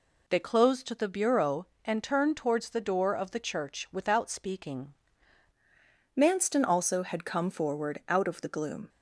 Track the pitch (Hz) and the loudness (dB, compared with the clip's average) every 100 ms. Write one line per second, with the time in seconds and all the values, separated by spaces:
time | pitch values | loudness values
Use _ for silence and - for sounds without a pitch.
0 | _ _ _ 175 - 226 247 254 - 233 | _ _ _ -2 2 6 6 4 -6 -6
1 | 208 190 214 247 147 143 185 _ - 220 | -4 0 2 4 2 0 -6 _ -4 -4
2 | - 277 294 302 247 233 - 233 214 185 | 0 2 2 2 0 0 0 -4 0 2
3 | 190 202 185 233 - 175 143 - - 180 | 2 0 -4 -6 -4 -4 -6 -8 -8 -4
4 | 208 220 - - 196 190 - 131 139 _ | 0 0 0 -8 -6 -8 -8 -8 -10 _
5 | _ _ _ _ _ _ _ _ _ _ | _ _ _ _ _ _ _ _ _ _
6 | _ - 302 381 - 285 - 175 175 185 | _ 4 4 4 0 2 4 2 2 -2
7 | 185 170 - 180 180 - 151 147 147 147 | -2 -6 -4 -2 -2 -2 -2 -2 -4 -6
8 | - 185 196 160 160 160 151 69 - _ | 0 0 0 -4 -8 -4 -6 -6 -12 _